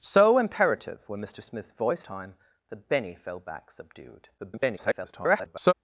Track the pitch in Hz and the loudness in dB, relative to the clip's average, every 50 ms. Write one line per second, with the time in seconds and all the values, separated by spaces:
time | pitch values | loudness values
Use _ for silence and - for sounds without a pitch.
0 | - - - 196 208 220 240 262 233 202 - - 202 170 110 - - - - - | -14 4 6 8 8 8 6 4 2 0 2 2 4 4 4 0 -4 -12 -14 -14
1 | _ - 104 101 104 - - - - - - 110 101 - _ - 113 117 170 175 | _ -12 -10 -10 -10 -12 -12 -18 -16 -12 -12 -12 -12 -12 _ -2 0 0 0 -2
2 | - - 98 95 92 98 95 _ _ _ _ _ _ _ - 104 _ _ 147 139 | -6 -12 -12 -12 -12 -14 -18 _ _ _ _ _ _ _ -18 -18 _ _ -2 -2
3 | 110 90 87 82 _ 95 90 90 92 87 80 69 _ _ - - 82 80 - - | -2 -6 -12 -12 _ -12 -12 -12 _ -12 -14 -14 _ _ -20 -20 -20 _ -20 -20
4 | 69 62 - - - _ _ _ 98 98 - - 139 131 104 90 - 107 - - | -20 -20 -20 -20 -20 _ _ _ -16 -14 -4 -2 -2 -2 -2 -2 -4 -4 -4 -4
5 | 92 - - - - 165 196 - - - - - - 180 175 _ | -8 -14 -12 -6 0 0 0 0 -2 -12 -14 2 2 2 4 _